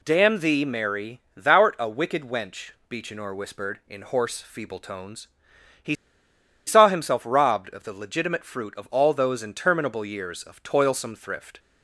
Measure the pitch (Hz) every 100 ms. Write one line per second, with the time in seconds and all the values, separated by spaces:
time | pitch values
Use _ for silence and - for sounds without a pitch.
0 | - 165 208 220 160 143 143 117 107 101
1 | 107 123 _ - 101 170 214 - 113 110
2 | - 160 131 120 98 - - _ _ 120
3 | - 107 101 98 98 - 101 104 _ 101
4 | 95 127 117 - - - 107 92 - 95
5 | 95 113 - _ _ _ - _ - 151
6 | _ _ _ _ _ _ - 220 214 180
7 | - 123 117 135 139 107 95 98 - 98
8 | 104 156 170 170 - 131 104 - 104 127
9 | 147 139 131 123 107 101 180 170 139 110
10 | 104 101 90 85 - - - 143 139 131
11 | 120 107 - 90 - - _ _